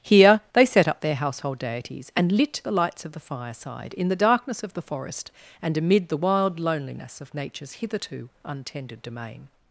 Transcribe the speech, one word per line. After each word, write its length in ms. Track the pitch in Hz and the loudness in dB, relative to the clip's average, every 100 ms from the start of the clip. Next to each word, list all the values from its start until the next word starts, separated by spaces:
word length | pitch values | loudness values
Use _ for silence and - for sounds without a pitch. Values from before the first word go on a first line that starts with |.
Here 400 | - 208 196 214 _ | 8 10 10 8 _
they 120 | - | 4
set 220 | 254 202 165 | 6 6 4
up 140 | - | 0
their 140 | 156 | -2
household 440 | 139 143 - 143 131 | -2 -4 -4 -8 -6
deities, 500 | 127 120 - 131 123 | -6 -8 -8 -12 -4
and 160 | - 175 | 0 2
lit 300 | 208 294 - | 2 0 -2
the 80 | - | -4
lights 360 | 196 170 - 160 | -2 -2 -4 -14
of 60 | |
the 80 | 151 | -16
fireside 760 | _ 131 120 117 139 120 110 | _ -10 -10 -12 -12 -12 -12
in 140 | - 180 | -4 -2
the 80 | 185 | 2
darkness 460 | 208 240 - 240 | 2 2 0 -10
of 120 | 202 | -8
the 80 | - | -10
forest, 480 | - 139 135 - - _ - - | -8 -8 -8 -12 -16 _ -20 -8
and 120 | 170 | -4
amid 340 | 156 165 202 175 | 0 4 2 2
the 100 | 151 | -2
wild 400 | 180 196 190 165 | 0 0 0 -2
loneliness 640 | 165 160 131 123 131 - | -4 -4 -6 -12 -14 -16
of 120 | 139 | -12
nature's 400 | 147 139 - 139 | -10 -10 -12 -16
hitherto 560 | - 226 214 - 127 120 _ | -10 -8 -8 -10 -12 -14 _
untended 560 | - 139 127 147 127 113 | -12 -12 -10 -12 -12 -14
domain. 480 | - 117 117 120 135 _ _ | -14 -12 -14 -16 -20 _ _